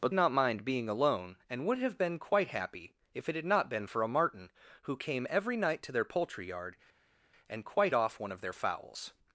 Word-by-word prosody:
But - - +2
not 175 -3 +6
mind 125 -6 +3
being 125 -3 -1
alone, 105 -6 +1
and 125 +6 -4
would 250 +3 +2
have 255 -4 -1
been 170 -3 0
quite 205 -3 +3
happy, - - -6 0.2
if - - -8
it 165 - -1
had 160 - -3
not 200 +3 +4
been 105 -2 -4
for 110 +3 -1
a 110 - +2
marten, 115 - +1 0.3
who 140 - -4
came 130 -2 -3
every 205 +7 +1
night 160 -8 +1
to - - -9
their - - +2
poultry 165 - -3
yard, 90 0 -8 0.7
and 110 0 -8
quite 205 -2 +3
off 115 -1 +3
one 100 -2 -6
of 95 - -10
their - - -5
fowls. - - -4
135 Hz, 220 wpm, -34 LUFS, 105-180 Hz, 0.7 s, not